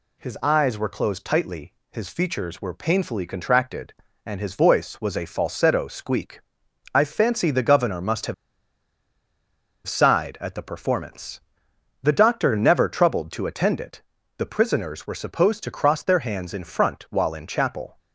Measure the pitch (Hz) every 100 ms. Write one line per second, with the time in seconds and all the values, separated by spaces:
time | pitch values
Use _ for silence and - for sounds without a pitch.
0 | _ _ 127 107 135 156 139 107 107 -
1 | 113 95 - 165 131 85 76 _ _ -
2 | 101 - 180 - 87 - 95 85 - 190
3 | - 110 87 95 - 127 127 71 65 _
4 | _ _ - 98 98 - 170 104 - -
5 | 107 95 104 - 82 - 160 107 69 -
6 | - 123 - - _ _ _ _ - 139
7 | 147 - 226 233 165 127 120 143 120 90
8 | 95 110 - 95 _ _ _ _ _ _
9 | _ _ _ _ _ _ _ _ - -
10 | 139 101 76 - 95 - - 85 - 117
11 | 73 - - - _ _ _ _ _ _
12 | 139 143 220 233 151 107 123 160 104 -
13 | 175 87 80 - 90 - 170 143 - -
14 | _ _ _ - 104 - 233 131 85 78
15 | - 95 98 - 190 214 - - 147 156
16 | - 180 117 101 90 98 87 - 170 -
17 | - 98 85 80 78 - 135 78 62 _
18 | _